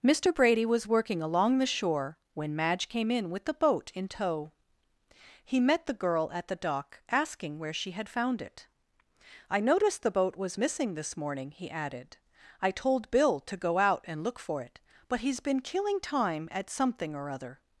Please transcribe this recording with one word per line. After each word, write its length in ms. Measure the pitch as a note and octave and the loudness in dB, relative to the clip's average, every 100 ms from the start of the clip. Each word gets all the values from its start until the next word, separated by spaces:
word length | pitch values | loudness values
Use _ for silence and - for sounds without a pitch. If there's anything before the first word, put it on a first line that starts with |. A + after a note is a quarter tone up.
Mister 300 | B3 D4+ F#4 | 4 4 2
Brady 320 | E4 A#3+ A3+ | 4 4 4
was 220 | A3+ A#3 G#3 | 2 0 2
working 340 | A3+ A3+ F3+ | 2 2 -2
along 380 | D#3 E3+ G#3+ C4 | 0 4 4 4
the 80 | C4 | 2
shore 500 | - F#3 D3+ C3+ D#3 _ | 0 0 0 -2 -8 _
when 220 | - D3+ | -6 -4
Madge 340 | D3+ D#3+ F3+ - | 0 0 0 -2
came 220 | A#3 A3 | -2 0
in 180 | A#3+ F#3 | 0 -2
with 160 | F#3+ | -4
the 80 | - | -4
boat 380 | D4 D#4 F#3+ - | 2 4 4 -2
in 140 | F#3+ F#3 | -8 -8
tow. 440 | - F#3+ D#3 D3+ _ _ _ _ _ _ _ - - | -2 -2 -2 -6 _ _ _ _ _ _ _ -20 -20
He 140 | - C4 | -2 2
met 260 | B3 E4 | 4 2
the 80 | - | 0
girl 380 | A#3 F3+ E3 D#3+ | -2 0 2 0
at 140 | F3 - | -4 -6
the 80 | |
dock, 460 | F3+ E3+ C#3 - - - | -4 -2 -4 -6 -20 -2
asking 500 | B3+ D#4 - D#3 D3+ | 0 0 -6 -10 -6
where 140 | D#3 | -6
she 180 | D#3+ F#3+ | -6 -6
had 180 | F3+ G#3+ | -8 -6
found 320 | A#3+ B3 B3 | -2 -2 -2
it. 260 | - - - _ _ _ _ _ - - _ | -6 -14 -20 _ _ _ _ _ -20 -20 _
"I 80 | G3+ | 0
noticed 460 | A3+ F4+ G#4 - | 4 4 4 2
the 80 | A#3 | 0
boat 240 | F#3+ F#3+ F3+ | 2 2 0
was 240 | F#3+ G3 | -6 -2
missing 380 | C#4 - B3 D#3 | -2 0 -4 -4
this 200 | D#3 - | -6 -6
morning," 340 | D3 C#3 C3+ | -4 -4 -8
he 200 | - F3 | -10 -10
added. 480 | D#3+ C#3+ C3 C3+ - _ _ - - | -6 -6 -8 -14 -20 _ _ -20 -2
"I 120 | F#3+ | -2
told 380 | - C4 C4 A3 | 0 2 0 2
Bill 300 | B3 D4 C#3+ | 4 4 2
to 160 | - F#3+ | -4 -4
go 220 | F3 F3 | 0 4
out 260 | G3+ F3+ - | 4 2 -2
and 160 | D#3 | -6
look 160 | F#3+ A#3+ | -6 -6
for 220 | - D3+ | -6 -6
it, 200 | B2 - _ - _ | -8 -16 _ -20 _
but 120 | B3 | -4
he's 200 | B3+ B3+ | -2 -4
been 200 | C#4+ C4+ | -2 -2
killing 380 | - F#4 G#4 G4+ | -2 -4 0 -2
time 500 | - C#4+ G3+ D#3 D#3+ | -2 0 0 -2 -6
at 180 | F#3+ G3 | -8 -8
something 460 | - C4 A#3+ D#3+ | -2 -2 -2 -8
or 160 | D3 C#3+ | -6 -8
other." 320 | C3+ B2+ C3 _ _ | -8 -10 -14 _ _